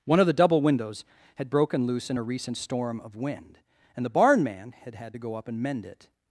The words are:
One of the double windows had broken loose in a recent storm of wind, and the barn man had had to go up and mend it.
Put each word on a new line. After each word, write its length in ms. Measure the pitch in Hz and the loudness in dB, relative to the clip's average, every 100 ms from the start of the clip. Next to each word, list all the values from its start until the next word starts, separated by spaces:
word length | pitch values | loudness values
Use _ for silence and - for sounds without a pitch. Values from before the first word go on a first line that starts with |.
One 140 | - 170 | 4 4
of 60 | |
the 80 | 180 | 4
double 280 | 156 175 160 | 6 6 6
windows 440 | 147 131 110 107 - _ _ | 4 2 -2 -10 -18 _ _
had 140 | - 131 | -10 -2
broken 360 | 143 151 147 | 0 2 0
loose 240 | 123 123 - | 0 -2 -4
in 80 | |
a 80 | 127 | -4
recent 340 | 117 127 - 120 | -4 -6 -6 -10
storm 440 | - 127 120 113 | -6 -6 -4 -8
of 160 | 110 104 | -12 -8
wind, 420 | 139 123 - - _ _ _ - | -8 -8 -14 -20 _ _ _ -8
and 80 | |
the 40 | 123 | -2
barn 340 | 165 240 277 | 4 6 6
man 280 | 131 95 110 | 2 -4 -16
had 240 | - - | -18 -16
had 180 | 104 113 | -14 -14
to 60 | 117 | -10
go 160 | 117 | -8
up 140 | 110 117 | -8 -8
and 120 | 113 | -4
mend 240 | 135 131 | -4 -4
it. 240 | 95 95 - _ _ | -10 -18 -20 _ _